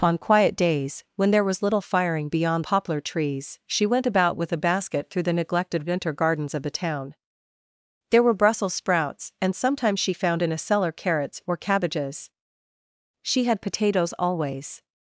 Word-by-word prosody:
On 170 -1 +4
quiet 210 +2 +4
days, 155 -7 0
when 195 0 +2
there 210 0 +5
was 190 0 -1
little 205 0 +2
firing 175 -6 0
beyond 165 +1 0
poplar 180 -7 0
trees, 145 -3 -4
she 210 -1 +1
went 250 +3 +1
about 185 -7 +3
with 170 0 -4
a 165 -1 -3
basket 175 -4 0
through 180 -2 -2
the 175 -1 0
neglected 170 -1 -2
winter 175 -3 -2
gardens 155 -1 0
of 150 - -3
the 150 - -4
town. 145 -4 -5 1.0
There 235 +1 +8
were 235 -2 +4
Brussels 210 -2 +3
sprouts, 165 -6 -1
and 185 0 +1
sometimes 250 -7 +1
she 185 - +1
found 175 -2 0
in 165 - 0
a 160 - -3
cellar 200 -5 +1
carrots 160 -4 -2
or 175 -1 -1
cabbages. 170 -8 -2 0.9
She 255 -2 +1
had 230 -4 0
potatoes 200 -4 0
always. 155 -6 -3
175 Hz, 170 wpm, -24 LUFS, 160-200 Hz, 1.0 s, There